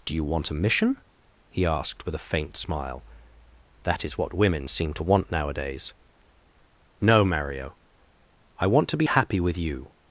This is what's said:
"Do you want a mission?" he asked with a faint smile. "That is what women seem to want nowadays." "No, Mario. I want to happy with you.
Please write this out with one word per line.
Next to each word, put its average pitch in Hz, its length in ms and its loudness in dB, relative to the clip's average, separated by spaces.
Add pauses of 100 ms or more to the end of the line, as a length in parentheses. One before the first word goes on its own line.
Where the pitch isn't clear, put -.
"Do - 120 -6
you 80 80 0
want 76 260 -2
a 78 60 -4
mission?" 117 420 2 (500)
he - 160 -2
asked 78 440 -2
with 80 80 -6
a - 120 -12
faint 76 300 -4
smile. 67 460 -6 (800)
"That 85 200 -2
is 80 140 -6
what 82 160 -4
women 85 340 2
seem 78 280 -2
to - 80 -6
want 92 280 2
nowadays." 71 640 -4 (1040)
"No, 107 240 8
Mario. 71 520 -2 (840)
I - 80 0
want 120 240 4
to 156 200 0
happy 104 320 2
with 87 160 0
you. 71 360 -6 (180)